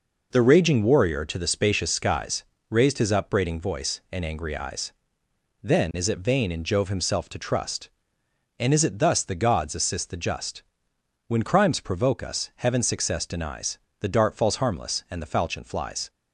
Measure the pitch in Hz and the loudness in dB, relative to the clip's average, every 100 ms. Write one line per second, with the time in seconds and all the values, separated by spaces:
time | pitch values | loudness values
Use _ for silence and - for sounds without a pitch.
0 | _ _ _ 127 120 165 170 131 104 143 | _ _ _ 4 8 8 6 2 4 4
1 | 92 71 78 95 85 - 107 101 82 - | 4 0 -4 -6 -4 0 2 2 -2 -2
2 | 104 73 50 - _ _ _ 110 139 - | 0 -2 -4 -8 _ _ _ 2 2 2
3 | 107 101 - 107 85 82 95 73 67 - | 0 0 2 0 0 -2 -4 -4 -6 -8
4 | _ 92 80 78 80 71 67 - - _ | _ -6 -6 -6 -6 -6 -8 -8 -12 _
5 | _ _ _ _ _ _ 104 113 85 85 | _ _ _ _ _ _ 0 2 2 -2
6 | 92 90 98 135 98 82 80 101 95 95 | -2 -2 0 0 0 -4 0 0 0 -2
7 | - 92 - 82 - 113 - - - _ | -2 -4 -4 -12 -4 -4 -4 -10 -12 _
8 | _ _ _ _ _ _ 123 151 147 98 | _ _ _ _ _ _ 2 2 2 2
9 | 160 139 - 90 113 104 76 - - 92 | 2 2 -2 0 2 2 0 -4 -4 -4
10 | - 87 104 80 - - _ _ _ _ | -6 -6 -4 -4 -8 -12 _ _ _ _
11 | _ _ _ 117 107 190 202 123 - 90 | _ _ _ -2 2 4 4 0 -4 0
12 | 127 - 67 - - _ 123 123 113 - | 0 0 -4 -8 -8 _ 0 0 0 -2
13 | - 85 - 87 78 58 - - _ _ | -2 -4 -4 -6 -6 -6 -8 -10 _ _
14 | 104 113 110 - 110 - 127 78 58 - | 0 2 2 2 0 2 0 -2 -4 -8
15 | _ 87 78 110 85 - - 90 62 - | _ -10 -2 -2 -2 -4 -8 -6 -6 -8
16 | - _ _ | -10 _ _